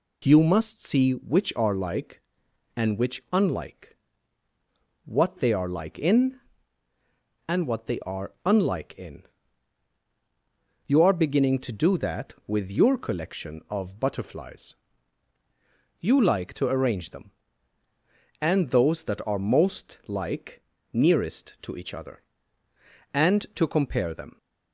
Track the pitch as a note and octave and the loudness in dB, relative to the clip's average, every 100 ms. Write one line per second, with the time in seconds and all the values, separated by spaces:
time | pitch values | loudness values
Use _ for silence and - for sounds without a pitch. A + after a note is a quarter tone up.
0 | _ _ C3 D3+ D#3+ D#3+ D#3+ - - C#3 | _ _ 6 6 8 4 2 -4 -2 2
1 | C3 B2+ - D3+ - - A2 G2 F2+ G2 | 2 0 0 0 0 -2 0 0 -2 -4
2 | - - _ _ _ _ _ - A2+ G#2 | -8 -20 _ _ _ _ _ -4 -2 0
3 | B2+ - _ F3+ G3 G#2 C#2+ _ - _ | -2 -4 _ 0 0 -2 -8 _ -20 _
4 | _ _ _ _ _ _ _ _ _ _ | _ _ _ _ _ _ _ _ _ _
5 | - A2+ F#3 - B2 G2+ F2+ F2 E2 - | -6 0 0 0 0 0 -2 -6 -8 -4
6 | D#3+ A3+ C4 C4 _ _ _ _ _ _ | 2 2 2 -4 _ _ _ _ _ _
7 | _ _ _ _ - F3+ C#3+ A2+ - A#2+ | _ _ _ _ -4 -2 0 -4 -2 -6
8 | - F#2+ G2 _ F3+ G#3+ D#3 F2 - - | -4 -6 -8 _ 2 2 2 -2 -6 -14
9 | F2 C#2 _ _ _ _ _ _ _ _ | -14 -14 _ _ _ _ _ _ _ _
10 | _ _ _ _ _ _ _ _ - D3 | _ _ _ _ _ _ _ _ 0 4
11 | F3+ F3+ D#3 C#3 C3+ C3 - G#2+ E3+ F#3 | 4 4 0 2 2 0 -4 0 0 2
12 | F2+ F2 - - - G#2+ F#2+ G2+ A#3 C4+ | -2 -6 -10 -16 -4 -2 -2 2 2 2
13 | - F#2 D#2 - - D#2 _ G#2 F#2+ G2+ | -4 -6 -6 -10 -10 -12 _ -6 -6 -4
14 | C3+ - - - B1+ - - - _ _ | -4 -4 -10 -12 -14 -16 -20 -20 _ _
15 | _ _ _ _ _ _ _ _ _ _ | _ _ _ _ _ _ _ _ _ _
16 | F3 C#4 G3 G2+ F#2 - B2+ C3 C3 G2 | 2 4 4 2 -4 -4 0 2 0 0
17 | E2+ C2+ - _ _ _ _ _ _ _ | -6 -14 -20 _ _ _ _ _ _ _
18 | _ _ _ _ D#3 F#3+ C#3 B2 C3+ E3 | _ _ _ _ 0 2 2 4 4 2
19 | - G2+ - G2+ G2+ C3 F#3+ - - - | -4 -6 -4 -2 2 2 2 0 -8 -16
20 | - G2+ F2 C#3+ - - _ _ _ A2+ | -8 -6 -4 -6 -10 -20 _ _ _ 0
21 | D3+ D#3 E2 - - - - C#2+ F2+ - | 2 2 0 -6 -10 -14 -12 -10 -10 -10
22 | E2 G1+ _ _ _ _ _ _ _ - | -12 -18 _ _ _ _ _ _ _ -20
23 | _ C#3+ D#3+ G#3 - - D#3 D#3+ C#3 B2 | _ 0 2 2 -2 -2 0 2 0 -2
24 | E2+ E2 C#2 - _ _ _ | -2 -6 -12 -18 _ _ _